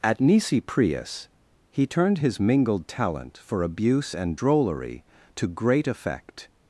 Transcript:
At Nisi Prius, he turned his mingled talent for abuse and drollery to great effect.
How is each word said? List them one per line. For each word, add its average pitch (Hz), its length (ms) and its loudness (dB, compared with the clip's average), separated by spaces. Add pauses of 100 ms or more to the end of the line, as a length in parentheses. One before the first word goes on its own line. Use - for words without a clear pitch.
At 110 160 2
Nisi 156 400 4
Prius, - 680 -2 (400)
he 139 160 0
turned 180 340 0
his 139 220 0
mingled 110 480 2
talent 76 500 -6
for 92 260 -4
abuse 107 520 0
and 85 220 -2
drollery 78 720 -2 (320)
to 104 120 -4
great 123 400 0
effect. - 640 -8 (200)